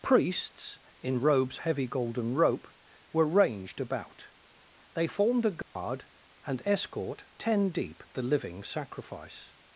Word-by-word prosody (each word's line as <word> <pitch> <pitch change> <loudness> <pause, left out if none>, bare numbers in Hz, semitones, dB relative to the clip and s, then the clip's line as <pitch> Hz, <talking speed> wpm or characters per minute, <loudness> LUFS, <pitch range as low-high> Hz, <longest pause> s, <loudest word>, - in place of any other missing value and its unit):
Priests, 245 -9 +2 0.2
in 130 -1 -1
robes 130 -3 +4
heavy 140 -6 0
golden 120 -1 -2
rope, 165 - +4 0.4
were 160 0 +5
ranged 150 - +3
about; - - -5 0.6
they 165 0 +1
formed 230 +6 +3
a 215 - +4
guard 170 - -6 0.4
and 130 -2 -3
escort 200 -1 -1 0.2
ten 205 -4 +3
deep 85 - -5
the 130 - -2
living 120 -8 -1
sacrifice. - - -8
150 Hz, 125 wpm, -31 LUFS, 125-195 Hz, 0.6 s, were